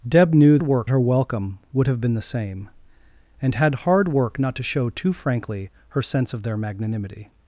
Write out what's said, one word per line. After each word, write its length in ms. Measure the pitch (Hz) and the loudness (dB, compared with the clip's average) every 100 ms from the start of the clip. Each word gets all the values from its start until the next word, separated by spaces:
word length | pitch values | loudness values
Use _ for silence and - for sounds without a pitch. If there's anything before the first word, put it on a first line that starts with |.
| 120 | 4
Deb 260 | 160 175 | 4 6
knew 240 | 156 147 147 | 6 8 6
work 280 | 143 131 110 | 2 0 2
her 100 | 135 | 2
welcome 600 | 123 127 127 113 98 95 _ | 2 2 0 -4 -6 -10 _
would 140 | 131 131 | -2 0
have 140 | 123 | 0
been 140 | 120 | 0
the 80 | 113 | -2
same, 460 | - 123 101 95 92 - - - - - _ - | -4 -6 -6 -10 -14 -20 -20 -20 -20 -20 _ -4
and 140 | 131 | -2
had 320 | 113 156 139 175 | 2 0 0 2
hard 220 | 190 185 | 2 2
work 280 | 139 120 - | 0 0 -2
not 200 | 135 123 | -4 -4
to 80 | |
show 260 | 120 143 120 | -6 -2 -4
too 220 | - 185 | -2 -4
frankly 580 | 180 143 120 - 101 95 _ _ | -2 -2 -4 -4 -10 -10 _ _
her 120 | 143 | -6
sense 320 | - 139 127 | -2 -2 -2
of 80 | 117 | -4
their 140 | 110 107 | -6 -4
magnanimity. 760 | 107 98 110 110 98 - 107 _ | -6 -6 -6 -6 -8 -12 -20 _